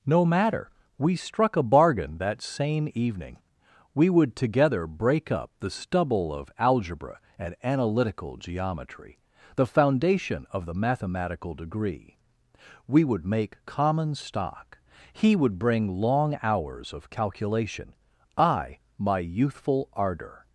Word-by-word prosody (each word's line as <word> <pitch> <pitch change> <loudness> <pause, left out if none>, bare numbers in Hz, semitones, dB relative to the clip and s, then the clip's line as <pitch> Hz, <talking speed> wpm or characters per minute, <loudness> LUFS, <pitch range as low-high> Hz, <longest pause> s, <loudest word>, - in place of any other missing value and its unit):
No 170 +5 +5
matter; 185 +7 +2 0.3
we 160 +6 +2
struck 215 +4 0
a 160 - +4
bargain 135 - +5
that 100 +4 -3
same 150 +1 -2
evening. 95 - -4 0.6
We 160 +6 +5
would 160 -10 +4
together 130 - +2
break 120 - 0
up - - -3
the - - -5
stubble 115 - -1
of 70 -1 -10
algebra 115 - 0 0.2
and 85 +1 -9
analytical 125 -4 -1
geometry, 90 -1 -8 0.4
the 135 -2 +4
foundation 155 +7 +2
of 95 -3 -5
the 85 - -8
mathematical 90 -6 -3
degree; 95 +2 -7 0.7
we 155 +6 +6
would 115 - -2
make 110 +1 -3
common 155 +1 0
stock: - - -8 0.4
he 215 0 +5
would 130 - +2
bring 115 -1 +1
long 135 +10 +1
hours 95 - -3
of - - -14
calculation, 110 -1 -4 0.4
I - - +2 0.2
my 100 -2 0
youthful 135 - -1
ardor. 95 -4 -5
115 Hz, 125 wpm, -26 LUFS, 95-150 Hz, 0.7 s, we